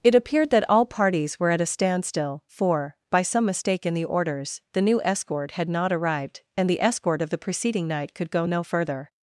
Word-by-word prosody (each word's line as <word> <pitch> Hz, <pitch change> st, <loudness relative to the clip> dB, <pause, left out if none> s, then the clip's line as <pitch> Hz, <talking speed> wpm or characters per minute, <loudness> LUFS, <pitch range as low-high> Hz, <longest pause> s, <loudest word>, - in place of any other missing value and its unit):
It 240 Hz, +1 st, +8 dB
appeared 300 Hz, +5 st, +4 dB
that 225 Hz, -5 st, +5 dB
all 225 Hz, +3 st, +6 dB
parties 180 Hz, -10 st, 0 dB
were 175 Hz, -1 st, +3 dB
at 170 Hz, 0 st, +2 dB
a -, -, +2 dB
standstill, 165 Hz, -6 st, -1 dB
for, 150 Hz, -6 st, -1 dB, 0.2 s
by 180 Hz, -, +5 dB
some 230 Hz, +6 st, +1 dB
mistake 190 Hz, -2 st, -1 dB
in 170 Hz, -1 st, -1 dB
the 165 Hz, 0 st, -1 dB
orders, 155 Hz, -5 st, -3 dB
the 190 Hz, -, 0 dB
new 225 Hz, +4 st, +4 dB
escort 150 Hz, -6 st, -2 dB
had 170 Hz, -2 st, -3 dB
not 175 Hz, +2 st, -1 dB
arrived, 160 Hz, -5 st, -2 dB
and 185 Hz, -1 st, +1 dB
the 175 Hz, -, +2 dB
escort 185 Hz, -8 st, +1 dB
of 160 Hz, -, -3 dB
the 170 Hz, -, -1 dB
preceding 190 Hz, +3 st, -2 dB
night 150 Hz, -3 st, -4 dB
could 170 Hz, -2 st, -6 dB
go 170 Hz, -1 st, 0 dB
no 170 Hz, 0 st, -1 dB
further. 150 Hz, -5 st, -3 dB
175 Hz, 215 wpm, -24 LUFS, 160-195 Hz, 0.2 s, It